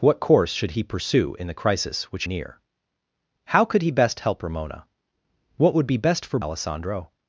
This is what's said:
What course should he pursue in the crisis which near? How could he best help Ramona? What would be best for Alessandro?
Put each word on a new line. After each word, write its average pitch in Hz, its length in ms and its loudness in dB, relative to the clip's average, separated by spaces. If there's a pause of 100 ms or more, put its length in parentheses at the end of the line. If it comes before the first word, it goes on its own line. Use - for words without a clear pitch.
What 143 180 4
course 104 320 4
should 95 200 -4
he 110 100 -4
pursue 95 540 0
in 87 100 -10
the 87 80 -8
crisis - 520 -2
which - 200 -10
near? 90 360 -8 (880)
How 208 180 4
could 202 160 2
he 165 80 0
best 123 300 2
help 104 220 -4
Ramona? 80 440 -8 (720)
What 156 160 4
would 156 120 2
be 127 120 0
best 165 260 0
for - 140 -4
Alessandro? 80 720 -6 (180)